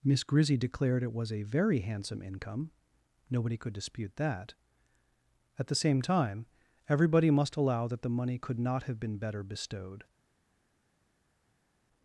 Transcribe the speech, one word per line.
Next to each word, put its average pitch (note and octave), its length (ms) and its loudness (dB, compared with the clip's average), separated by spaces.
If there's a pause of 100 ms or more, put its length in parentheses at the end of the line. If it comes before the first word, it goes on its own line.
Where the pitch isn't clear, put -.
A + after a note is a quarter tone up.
Miss C3+ 200 4
Grizzy C#3+ 340 4
declared B2+ 460 0
it A#2 100 -4
was A2+ 180 -4
a G#2+ 120 -4
very C#3 380 2
handsome G2+ 420 -6
income, G#2+ 480 -8 (580)
nobody A#2+ 260 0
could A2 180 -8
dispute G2+ 420 -8
that; C3 400 -4 (1040)
at B2+ 80 -2
the C#3+ 80 -2
same C#3 260 4
time, A#2 460 0 (420)
everybody D#3+ 400 6
must C#3+ 260 4
allow B2 320 0
that A#2+ 140 -4
the B2+ 80 -4
money B2 300 -2
could A#2+ 220 -6
not B2+ 240 0
have A#2+ 140 -4
been A2 200 -4
better G#2 260 -6
bestowed. G2 600 -10 (2000)